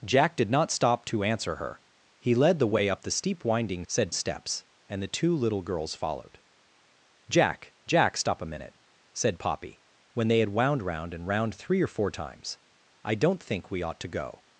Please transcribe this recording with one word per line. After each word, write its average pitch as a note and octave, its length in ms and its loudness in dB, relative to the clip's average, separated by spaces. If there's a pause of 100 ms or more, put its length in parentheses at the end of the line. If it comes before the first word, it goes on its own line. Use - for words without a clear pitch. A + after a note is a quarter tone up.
Jack B2+ 320 4
did G#2 140 2
not C#3+ 220 2
stop A#2+ 340 2
to G#2+ 180 -2
answer G#2 340 -2
her; C2+ 220 -8 (380)
he B2 160 2
led D3+ 240 6
the C3+ 80 4
way G#2 240 2
up F#2+ 140 -2
the G2 80 -6
steep, - 340 -4
winding A2 420 0
said G2 260 0
steps, - 540 -6 (240)
and G2 120 -4
the F#2+ 60 -4
two E3+ 260 0
little A2+ 280 0
girls F2 340 -4
followed. C#2+ 440 -6 (920)
'Jack, B2 420 2 (140)
Jack, D3 320 4
stop - 240 -2
a D#2+ 100 -8
minute!' C#2 240 -12 (380)
said G2+ 260 0
Poppy, - 400 -6 (320)
when A2+ 160 0
they A2+ 120 6
had G#2 100 2
wound B2 320 2
round E2+ 320 -6
and E2+ 120 -8
round G#2+ 280 0
three - 260 -2
or C#3+ 80 2
four G2 240 -2
times; - 460 -10 (480)
'I A2 80 0
don't D#3+ 280 2
think F#2+ 300 -6
we F2+ 100 -4
ought E2 200 -6
to F#2 60 -10
go.' D#2 340 -8 (180)